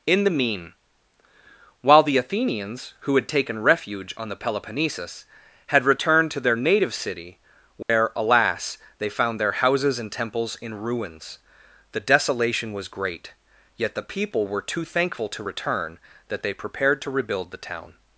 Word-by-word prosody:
In 195 +2 +5
the 200 - +4
mean 110 - -2 1.1
while 150 +4 +10
the 145 -3 +2
Athenians, 125 - -3
who 140 - 0
had 135 - +3
taken 120 -7 -1
refuge 100 - +2
on 110 -1 -8
the 100 - -6
Peloponnesus, 145 - -4 0.4
had - - +5
returned 160 +4 +5
to 145 - -5
their 120 - +3
native 160 - +3
city, 90 0 -7 0.4
where, 115 -1 +2
alas! 110 - +3 0.2
they 105 - -2
found 115 +2 -1
their 105 - +1
houses 135 +1 +2
and 110 -3 -8
temples 115 0 -4
in 115 -2 -9
ruins. 105 -7 -7 0.5
The - - -2
desolation 115 -2 +2
was 100 -2 -7
great; 95 -3 -7 0.4
yet - - -3
the - - -4
people 200 - -3
were 100 0 -3
too 170 +9 -5
thankful 175 +1 -2
to - - -8
return, - - -4 0.3
that - - -6
they - - -2
prepared 135 +1 0
to 140 - -5
rebuild 120 -9 -3
the - - -13
town. - - -10
120 Hz, 160 wpm, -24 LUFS, 105-145 Hz, 1.1 s, while